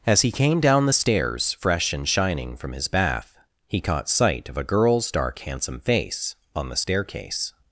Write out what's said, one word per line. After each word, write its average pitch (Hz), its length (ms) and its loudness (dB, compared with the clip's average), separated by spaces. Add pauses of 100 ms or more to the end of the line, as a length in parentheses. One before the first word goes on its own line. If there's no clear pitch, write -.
As 107 160 4
he 120 100 2
came 151 280 2
down 139 280 6
the 135 60 2
stairs 67 680 0
fresh 85 340 0
and 71 160 -4
shining 73 480 0
from 65 160 -8
his 67 140 -6
bath, 80 480 -2 (320)
he 101 140 -2
caught - 280 -2
sight 87 400 0
of 65 80 -10
a 69 80 -4
girl's 117 460 2
dark 65 300 -2
handsome 65 400 -8
face - 560 -2 (180)
on 69 160 -6
the 64 60 -8
staircase. - 760 -4 (200)